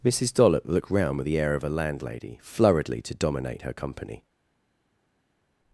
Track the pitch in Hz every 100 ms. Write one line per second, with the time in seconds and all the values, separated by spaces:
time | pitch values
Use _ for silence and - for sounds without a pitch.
0 | 123 120 123 - 113 76 - 85 - 98
1 | 80 69 69 78 76 73 71 78 76 71
2 | 62 58 - - - - 110 80 69 58
3 | - - 78 69 64 60 64 - 69 64
4 | 50 57 _ _ _ _ _ _ _ _
5 | _ _ _ _ _ _ _